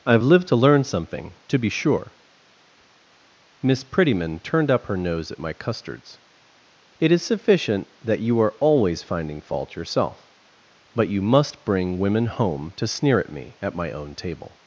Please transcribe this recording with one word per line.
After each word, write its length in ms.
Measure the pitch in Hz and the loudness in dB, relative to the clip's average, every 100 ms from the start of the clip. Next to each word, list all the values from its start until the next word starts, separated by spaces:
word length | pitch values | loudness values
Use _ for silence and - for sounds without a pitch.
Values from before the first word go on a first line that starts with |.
"I've 180 | - 117 | 4 4
lived 260 | 120 180 180 | 6 4 4
to 80 | 123 | 4
learn 280 | 135 143 | 6 4
something, 500 | 135 95 80 71 85 - - | 2 -4 -6 -10 -12 -20 -4
to 100 | 135 | -2
be 100 | 113 | 0
sure! 440 | - 156 98 - _ _ _ _ _ _ _ _ _ _ _ _ _ _ _ | -2 0 -2 -4 _ _ _ _ _ _ _ _ _ _ _ _ _ _ _
Miss 220 | 131 131 | 0 0
Prettyman 560 | - - 170 95 82 80 | 0 0 2 2 -2 -6
turned 320 | - 160 147 | -2 0 2
up 160 | 123 | 0
her 100 | - | 0
nose 360 | 95 87 82 80 | -4 -2 -4 -6
at 80 | - | -8
my 120 | 80 | -8
custards. 680 | - - 113 - 58 - - _ _ _ _ _ _ _ _ | -6 -8 -8 -12 -16 -18 -20 _ _ _ _ _ _ _ _
It 120 | 160 | 2
is 100 | 170 | 2
sufficient 680 | - 220 - 185 - 101 - _ | 0 -2 2 2 2 -2 -4 _
that 160 | 107 107 | -4 -2
you 200 | 113 117 | 0 2
are 140 | 110 - | 2 2
always 440 | 151 151 95 80 | 2 4 2 -2
finding 380 | - 87 78 76 | -6 -6 -4 -8
fault 340 | - 71 67 | -8 -8 -8
yourself, 520 | - 85 - 87 - _ _ _ _ _ _ _ | -10 -4 -2 -2 -6 _ _ _ _ _ _ _
but 140 | 120 104 | -4 -2
you 120 | 98 | 0
must 440 | 98 135 147 - | 2 2 2 -6
bring 340 | - 95 92 90 | -2 0 0 -2
women 280 | 101 107 117 | 0 0 -2
home 460 | - 107 71 78 - | -2 -2 -2 -8 -8
to 100 | 113 | -8
sneer 320 | - 143 113 | -2 2 2
at 120 | - | 0
me 260 | 73 62 - | -10 -14 -8
at 140 | 98 | -8
my 160 | 90 82 | -6 -8
own 240 | 76 73 | -8 -12
table. 400 | - 90 78 - _ | -10 -10 -10 -14 _